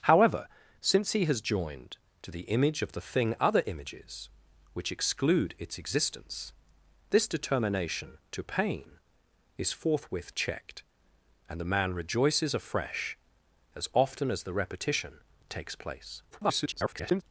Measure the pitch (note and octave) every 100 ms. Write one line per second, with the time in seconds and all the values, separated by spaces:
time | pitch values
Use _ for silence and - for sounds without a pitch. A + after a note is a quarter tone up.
0 | - E3+ A3 G2+ - - - _ - G3
1 | G#3 G#3+ D#3+ A#2+ - G2+ D#2+ C#2 A#1 -
2 | _ _ - E2+ - A2+ D3 D3+ G#2 G2
3 | - B2+ A2+ A2+ D3+ G#3+ - D#2+ C2+ -
4 | - - - - _ _ - - - -
5 | - - C#3 F3 G2+ - - - - D3
6 | - - - - - - _ _ _ _
7 | _ G#3+ - D#3 - C3 G#2+ G2 E2+ -
8 | D2 - _ - - - G#3 E2+ - -
9 | _ _ _ _ _ - F2+ - D#3+ D3+
10 | - F2+ - - - - - - _ _
11 | _ _ _ _ - E2+ E2+ G2 F#2+ F2+
12 | D#2+ A#2 C#3+ D3+ D3+ A2+ - G2 D2 -
13 | - - _ _ _ _ _ - - A#2+
14 | C3 - C3+ G2 - F#2 F#2 F#2 - D3
15 | C#2+ - _ _ _ - - - - C2
16 | - - _ - G#3 - D3 - - -
17 | - F#3+ -